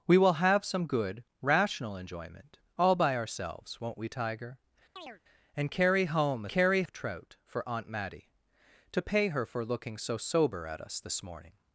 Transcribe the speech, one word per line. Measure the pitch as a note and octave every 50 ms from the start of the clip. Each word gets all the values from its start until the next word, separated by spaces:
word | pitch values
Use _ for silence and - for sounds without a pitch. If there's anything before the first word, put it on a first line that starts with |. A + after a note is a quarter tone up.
| _
We | - F3
will | F#3 F#3+ F#3 E3+
have | C#3+ F3+ F#3 G3 G3+ -
some | - - F#3 F3
good | C#3+ C3 A#2 G#2 F#2+ G2 A#2 - _ _ _
rational | - C3+ D3 F3 G3+ G3+ - - C3 G#2+ G2+
enjoyment | F#2 F#2 F2 F2+ E2+ E2 E2+ E2+ F2+ - - - _ _ _ _ -
all | F3 F#3 F#3
by | F3 E3+ C#3+ C3
ourselves, | A#2+ A2+ - - - F#2 E2+ - - - - - -
won't | A#2 A#2 A2+ -
we, | A2 A2+
Tiger? | - B2+ A#2 A2+ A2+ A2+ A#2+ A#2+ C3 _ _ _ _ _ _ _ _ F#4+ E4+ C4+ A3 F3 _ _ _ _ _ _ _
And | D3 D3 C#3+
carry | - - F3+ F#3 F#3+ F#3+ F#3+
home | D3+ D#3 E3 D3 C#3+ C3+ A#2 G#2
a | G2
carry | - F#3 F3+ F#3 F#3+ F#3+
of | F3+ -
trout | - - - A2+ F#2 E2 - _ - _ _
for | _ - A#2+ -
Aunt | - A#2 A2+ A2
Mattie, | - G#2+ G#2+ G2 F2+ D#2 D#2 _ _ _ _ _ _ _ _ _ _ _ _ _ _
to | - F3+
pay | - - G3 G#3 G#3 G3+
her | C#3+ C3+ A2+
for | - - B2 A#2
looking | A2 A#2+ - - A#2 A2
so | G#2+ - - A#2
sober | A2 - - - E3 D#3 B2 G2 F2 D#2+
at | D#2+ D#2+ D#2+
us | E2+ - - -
this | _ G2 - - -
morning." | F2+ E2+ D#2 E2 D#2+ _ _ _ _